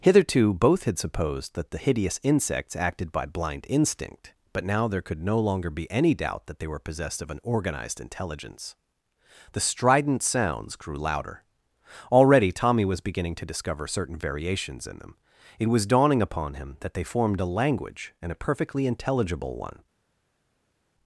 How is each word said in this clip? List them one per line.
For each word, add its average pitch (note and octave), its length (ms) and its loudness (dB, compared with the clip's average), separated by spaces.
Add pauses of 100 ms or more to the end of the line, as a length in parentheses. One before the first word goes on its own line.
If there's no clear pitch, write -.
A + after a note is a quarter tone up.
Hitherto C#3+ 540 6
both C3 300 4
had G2 120 0
supposed D2+ 560 -4
that E2+ 160 -8
the - 80 -8
hideous G2+ 480 0
insects C3 540 0
acted F2 340 -4
by C#2 140 -4
blind D2 440 -6
instinct, - 640 -2 (200)
but G2 100 -4
now G#2 240 0
there G2 140 -2
could D#2+ 200 -8
no G#2+ 200 0
longer F#2+ 300 0
be D#2 200 -6
any C#3 240 4
doubt B1+ 320 -6
that D#2+ 140 -12
they D#2+ 80 -6
were D2+ 100 -6
possessed D#2+ 420 -8
of D2+ 100 -10
an D2 120 -8
organized F2 560 -4
intelligence. D2 800 -12 (760)
The G#2 80 -4
strident C#3 600 2
sounds D#2 540 -2
grew D2+ 200 -10
louder. D2 460 -4 (680)
Already B2+ 400 8
Tommy A#2+ 320 4
was F#2+ 160 -2
beginning E2+ 360 -4
to - 80 -10
discover D2+ 440 -8
certain D2+ 280 -6
variations D#2 720 -6
in G1+ 120 -14
them. - 180 -18 (420)
It A2 80 0
was A2+ 200 4
dawning B2+ 360 6
upon D2+ 320 -4
him C#2 240 -12
that - 160 -8
they F#2 80 -2
formed G#2+ 380 0
a F#2+ 40 0
language G2 800 -2
and - 80 -4
a - 100 -10
perfectly C#3 460 -2
intelligible F2 720 -2
one. G1+ 240 -12 (1200)